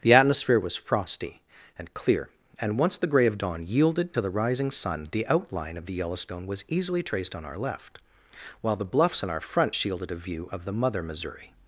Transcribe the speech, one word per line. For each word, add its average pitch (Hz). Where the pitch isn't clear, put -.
The 117
atmosphere 135
was 90
frosty -
and -
clear, 85
and 107
once 170
the -
gray 139
of 107
dawn 85
yielded 160
to 123
the 98
rising 123
sun, 78
the 110
outline 87
of 82
the 98
Yellowstone 90
was 98
easily 175
traced -
on 80
our 71
left, -
while 107
the 101
bluffs 143
in 95
our 80
front -
shielded 92
a 87
view 85
of 85
the 98
mother 110
Missouri. 76